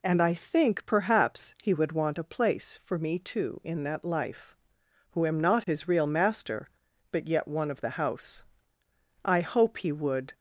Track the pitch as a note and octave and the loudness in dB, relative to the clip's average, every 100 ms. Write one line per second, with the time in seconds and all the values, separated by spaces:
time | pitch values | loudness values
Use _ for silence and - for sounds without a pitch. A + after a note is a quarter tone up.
0 | F#3 F3 E3+ E3+ - E4 C#4+ G3+ - G#3 | 2 4 4 0 0 2 4 0 0 0
1 | F3+ A3+ B2+ - - - - D#3 D#3 D#3+ | 4 4 4 -2 -18 -6 -2 0 0 0
2 | D3+ D3 D#3+ - A3+ - - - _ F3 | -2 -4 -10 0 0 0 -6 -16 _ -4
3 | D#3 F3 - A3 C3 - - E3 C#3+ D#3 | -2 -4 -4 -4 -4 -6 -6 -4 -4 -4
4 | - E3 A#2 - - _ _ _ _ _ | -4 -2 -4 -8 -20 _ _ _ _ _
5 | _ E3+ D#3+ D#3+ E3 A#3 - D3 - F3 | _ -2 0 2 2 2 0 -4 0 2
6 | D3 D#3 G3 A3 - A2 - _ _ _ | 2 2 2 0 -6 -8 -8 _ _ _
7 | _ E3+ D#3+ D#3+ - D3+ D3+ C#3 A#2 D3 | _ -4 0 -2 0 -4 -4 -4 -6 -2
8 | D3 G2 - - - _ _ _ _ _ | -4 -4 -10 -14 -18 _ _ _ _ _
9 | _ _ - F3 E3 A#3+ A3+ - F3 D3+ | _ _ 2 2 2 4 2 2 -4 -2
10 | D3 C3 C3 - | 0 -2 -4 -16